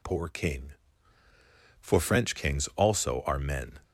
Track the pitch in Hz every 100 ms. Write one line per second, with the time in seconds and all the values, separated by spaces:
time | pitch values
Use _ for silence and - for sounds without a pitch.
0 | - 85 82 - 85 65 69 - _ _
1 | _ _ _ _ _ _ _ _ - 104
2 | - 117 - - 76 69 - - 104 104
3 | - 62 - 69 71 69 64 - _